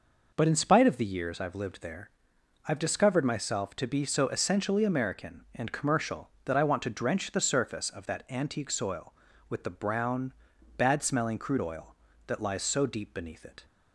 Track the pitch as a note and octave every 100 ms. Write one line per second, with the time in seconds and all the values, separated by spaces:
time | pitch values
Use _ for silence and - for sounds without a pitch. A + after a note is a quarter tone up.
0 | _ _ _ - D#3 D#3 - G#3 C4 B2
1 | G#2 F#2 E2+ E2+ F#2 G2 G2 - E2+ D#2+
2 | - _ _ _ _ _ - D#3 D#3+ -
3 | G#3 F3 C3 A#2 - G#2 G2 - A#2+ C#3
4 | C#3+ - C3+ B2+ - G3 - G3+ G#3+ D#3
5 | G#2+ F#2 E2 D#2 - - A2+ - C#3+ D3+
6 | - D#2 - _ - C3+ D3+ C3 B2 G#2
7 | A#2+ F#3+ - - - C3+ G#2+ - - G2+
8 | - F#2 - B2+ D3+ - C#3 - G#2 E2+
9 | - _ _ _ _ A#2 G#2 F2 G#2 A2+
10 | A#2+ B2+ C3 - _ _ - - B2 D3
11 | - C3 A2+ A2 - C3 E2+ D#2+ - _
12 | _ _ - A#2+ G#2 F#2+ - C#3+ C#3 A2
13 | G#2 - E2 D#2 - - - _ _